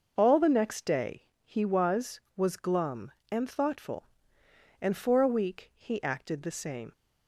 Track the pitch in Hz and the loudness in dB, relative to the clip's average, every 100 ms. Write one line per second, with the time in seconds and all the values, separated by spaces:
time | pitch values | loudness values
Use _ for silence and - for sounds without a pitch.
0 | _ - 220 302 330 247 214 - - 143 | _ 4 6 6 6 4 0 -4 -2 0
1 | 117 - _ _ _ 220 208 190 180 202 | -2 -10 _ _ _ -4 0 2 2 0
2 | 247 - _ - 190 185 180 180 156 120 | -4 -14 _ -2 -2 -2 -2 0 -2 -6
3 | 104 _ _ 220 254 - 285 285 - 117 | -14 _ _ -4 -4 -2 -2 -2 -8 -10
4 | _ _ _ _ _ _ _ _ 190 196 | _ _ _ _ _ _ _ _ -4 -2
5 | 247 247 269 233 185 - - _ - 226 | 2 4 4 2 -2 -6 -20 _ -8 -4
6 | 143 135 - 151 165 - 165 127 110 _ | -4 -6 -6 -6 -6 -8 -10 -10 -12 _
7 | _ _ | _ _